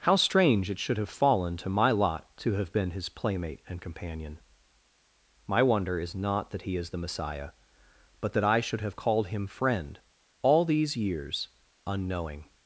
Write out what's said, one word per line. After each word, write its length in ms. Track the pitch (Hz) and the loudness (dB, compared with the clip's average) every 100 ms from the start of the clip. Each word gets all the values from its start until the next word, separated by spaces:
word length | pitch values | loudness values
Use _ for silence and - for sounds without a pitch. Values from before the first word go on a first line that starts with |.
"How 100 | - | 4
strange 560 | 190 - 190 175 104 95 | 4 4 6 6 4 2
it 80 | 95 | -4
should 180 | - 113 | -2 -2
have 140 | 104 | -2
fallen 480 | - 139 110 87 87 | 2 4 4 2 -2
to 100 | 95 | -2
my 220 | 98 123 | 2 4
lot 440 | 107 98 80 - - | 4 2 0 -10 -6
to 160 | 120 | -2
have 180 | 101 92 | -2 0
been 200 | 107 92 | 0 -2
His 180 | 90 - | -4 -10
playmate 540 | - 113 95 82 78 - | -4 -2 -2 -4 -8 -10
and 140 | 87 | -10
companion. 580 | 90 82 87 80 78 78 _ _ _ _ _ _ _ _ _ _ | -10 -10 -8 -8 -10 -12 _ _ _ _ _ _ _ _ _ _
My 160 | - 101 | -2 2
wonder 380 | 131 107 92 87 | 4 2 0 -4
is 160 | 87 | -4
not 360 | 98 101 101 - | -4 0 -2 -2
that 120 | 98 | -8
He 140 | - 90 | -4 -4
is 140 | 85 | -4
the 60 | 87 | -6
Messiah; 540 | 85 - 78 73 76 _ _ _ _ _ _ _ | -6 -6 -6 -6 -10 _ _ _ _ _ _ _
but 120 | 104 | -2
that 120 | 110 | 2
I 160 | 104 113 | 2 2
should 200 | 117 110 | 0 -4
have 140 | 101 | -4
called 320 | - - 110 98 | -2 0 0 0
Him 220 | 107 98 | -4 -6
friend, 520 | - 131 107 73 - _ _ _ _ | -2 0 0 -4 -14 _ _ _ _
all 240 | 131 156 165 | 4 4 4
these 320 | 156 151 127 | 0 0 -2
years, 500 | 101 82 71 - - _ _ _ - | -2 -2 -4 -8 -10 _ _ _ -6
unknowing." 640 | 98 92 90 80 73 73 _ | -4 -2 -2 -4 -8 -14 _